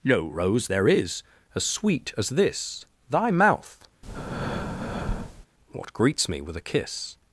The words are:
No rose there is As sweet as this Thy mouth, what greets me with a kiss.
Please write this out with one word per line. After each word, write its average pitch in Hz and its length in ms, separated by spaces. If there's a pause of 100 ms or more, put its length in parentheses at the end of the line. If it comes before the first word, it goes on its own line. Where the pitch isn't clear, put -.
No 104 240
rose 90 400
there 98 200
is 151 340 (340)
As - 80
sweet - 540
as 110 120
this - 560 (240)
Thy 185 200
mouth, 190 480 (1900)
what - 220
greets 131 340
me 73 140
with 78 160
a - 40
kiss. - 540 (160)